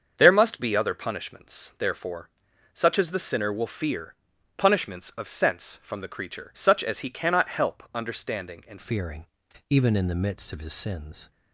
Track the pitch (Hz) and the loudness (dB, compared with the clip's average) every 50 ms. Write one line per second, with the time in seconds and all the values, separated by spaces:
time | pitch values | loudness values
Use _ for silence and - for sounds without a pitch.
0 | _ _ _ - 147 170 190 202 226 226 - - - 117 101 104 107 101 90 - | _ _ _ 8 8 10 10 10 4 4 2 -4 -2 0 2 2 2 0 -2 -2
1 | - 117 104 87 - - - - - - - - - - _ _ 104 98 87 - | -6 -6 -6 -6 -8 -12 -14 -18 -18 -16 -14 -14 -14 -14 _ _ -2 -2 -2 -2
2 | - 92 87 85 - _ _ _ _ _ _ _ _ _ _ - - 170 - 208 | -6 -8 -8 -8 -12 _ _ _ _ _ _ _ _ _ _ 2 2 4 4 4
3 | 180 156 175 180 - - 135 117 104 104 104 107 117 - - - 156 151 120 85 | 0 0 -2 -6 -4 -2 -2 0 0 -2 0 -2 -4 -4 -4 -6 -4 -4 -4 -4
4 | 80 - - _ _ _ _ _ _ _ _ - - 190 208 185 - - 92 90 | -6 -12 -18 _ _ _ _ _ _ _ _ 2 4 4 4 2 0 -8 -10 -10
5 | - - - - 104 - - - 196 143 90 87 - - - - _ - 107 101 | -12 -12 -10 -10 -10 -8 -2 0 0 0 0 -2 -10 -12 -12 -12 _ -10 -10 -8
6 | 95 90 - - 98 87 - - 90 - _ - - 196 202 - - 110 104 - | -8 -10 -10 -10 -10 -10 -10 -14 -14 -14 _ 0 2 2 2 4 0 -4 -4 -4
7 | - - - - - 165 180 180 - - - - 143 104 - _ - _ - 117 | -6 -10 -8 -4 -2 0 0 0 0 -2 0 -2 -2 -2 -2 _ -20 _ -8 -6
8 | 113 113 110 - - - 113 101 92 87 85 85 - - 104 95 - - 120 104 | -6 -6 -8 -8 -6 -6 -6 -6 -6 -10 -14 -16 -16 -18 -18 -18 -6 -4 -4 -4
9 | 90 82 76 78 80 _ _ _ _ _ _ - _ _ 143 139 127 120 107 101 | -4 -4 -8 -12 -14 _ _ _ _ _ _ -20 _ _ 4 4 6 6 4 4
10 | 92 90 85 87 95 101 95 - - - - 76 78 78 - - - 110 95 80 | 2 2 2 0 0 0 0 -2 -4 -4 -4 -8 -6 -2 -2 -2 -2 -2 -4 -6
11 | 76 78 78 - - - _ _ _ _ | -8 -12 -14 -14 -16 -18 _ _ _ _